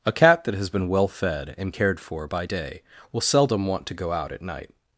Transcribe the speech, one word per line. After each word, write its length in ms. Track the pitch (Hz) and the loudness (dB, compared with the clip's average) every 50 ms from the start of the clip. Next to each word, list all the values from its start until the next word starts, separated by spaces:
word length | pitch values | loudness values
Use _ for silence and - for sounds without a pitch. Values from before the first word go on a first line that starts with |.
| _ | _
A 80 | - | -4
cat 340 | - - 160 165 170 170 - | 4 8 8 8 8 6 2
that 100 | - 101 | -4 -4
has 160 | 98 101 90 | -2 -4 -2
been 160 | - 98 92 | -2 -2 0
well 200 | 87 95 98 98 | 2 2 2 2
fed 460 | 95 - - - 90 78 71 71 - - - | 2 0 -4 -2 -2 -2 -4 -6 -10 -8 -6
and 160 | 95 95 85 | -6 -6 -2
cared 260 | - 107 98 92 - | 0 0 0 0 -2
for 260 | - - 82 80 76 | -8 -10 -8 -8 -6
by 180 | 76 - 87 | -6 -4 -6
day, 400 | 90 90 101 90 76 67 - - _ _ - - - _ | -4 -4 -6 -6 -6 -8 -12 -14 _ _ -20 -20 -20 _
will 100 | - 117 | -6 -4
seldom 460 | - - - 143 143 127 113 98 98 | -2 2 4 4 4 4 2 0 0
want 180 | 95 95 - - | 0 -2 -4 -4
to 80 | - 95 | -10 -8
go 180 | 85 90 85 | -6 -4 -4
out 200 | 85 82 73 67 | -2 -4 -4 -6
at 100 | 80 - | -8 -10
night. 300 | 87 92 78 67 - _ _ _ _ _ _ | -8 -10 -10 -10 -12 _ _ _ _ _ _